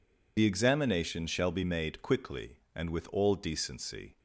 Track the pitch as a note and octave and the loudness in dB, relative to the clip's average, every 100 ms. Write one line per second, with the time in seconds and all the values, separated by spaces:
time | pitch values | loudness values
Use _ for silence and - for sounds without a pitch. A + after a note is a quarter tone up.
0 | _ _ _ - G#2+ F#2 B2 D3 C3+ F2+ | _ _ _ 4 4 4 2 4 2 0
1 | E2+ E2+ D#2+ - F2+ E2+ F2+ E2+ D#2 - | 0 -4 -4 0 0 0 0 0 -2 -6
2 | - C3 - C2+ A1+ - _ - E2 E2 | 0 0 0 -10 -10 -16 _ -8 -4 -4
3 | - - G2+ F#2 E2 D#2 - B1 - G1+ | -4 2 2 2 -2 -4 -6 -8 -10 -12
4 | G1+ _ | -14 _